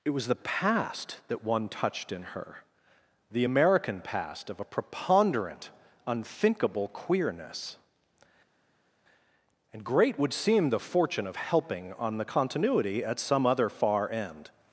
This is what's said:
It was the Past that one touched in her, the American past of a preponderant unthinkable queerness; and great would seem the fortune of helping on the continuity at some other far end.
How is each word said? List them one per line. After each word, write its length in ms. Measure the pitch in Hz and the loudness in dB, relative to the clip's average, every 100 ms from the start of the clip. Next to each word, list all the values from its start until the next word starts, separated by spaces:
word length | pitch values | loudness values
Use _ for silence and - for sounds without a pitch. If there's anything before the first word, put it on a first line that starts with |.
It 80 | - | 0
was 160 | 139 117 | -2 0
the 80 | |
Past 840 | 123 - - 190 226 - - - - _ | -2 -2 0 2 2 -2 -6 -12 -14 _
that 160 | 117 | -4
one 260 | 110 113 107 | 0 0 0
touched 420 | - 110 - - | -2 -2 -2 -8
in 100 | 90 | -10
her, 420 | 90 92 85 - _ _ _ _ _ _ _ | -8 -10 -10 -14 _ _ _ _ _ _ _
the 140 | 113 | 0
American 580 | 123 135 165 190 - 95 | 2 6 6 4 0 -6
past 480 | - 101 80 76 - | -4 -4 -4 -10 -10
of 100 | 98 | -10
a 40 | |
preponderant 1040 | 101 - - - - 190 208 127 90 76 - - _ _ - | -4 -6 -6 -10 4 6 6 2 -2 -8 -16 -20 _ _ -4
unthinkable 840 | 120 107 - 214 226 110 98 101 | -4 -4 2 2 2 0 0 -4
queerness; 880 | - - 185 147 85 78 - - - _ _ _ _ _ _ _ _ _ _ _ _ _ _ _ _ _ _ _ | -6 0 0 0 -4 -12 -12 -12 -16 _ _ _ _ _ _ _ _ _ _ _ _ _ _ _ _ _ _ _
and 120 | 110 | -14
great 340 | 101 135 262 - | 0 4 4 2
would 160 | 143 | -2
seem 340 | - - 220 151 | 0 4 4 4
the 100 | 110 | 0
fortune 480 | - 180 165 - 98 | 2 2 2 0 -4
of 100 | - | -8
helping 580 | - 165 151 92 92 | 0 0 0 -8 -8
on 240 | 95 113 110 | -6 -4 -2
the 80 | |
continuity 800 | 107 147 131 - 214 233 101 104 | -2 0 0 0 0 2 0 -2
at 160 | 110 120 | -2 -4
some 260 | - 139 127 | 0 2 4
other 220 | 127 107 | 4 0
far 420 | - 110 104 104 | 2 2 2 0
end. 400 | 113 95 78 73 _ _ | -4 -6 -10 -20 _ _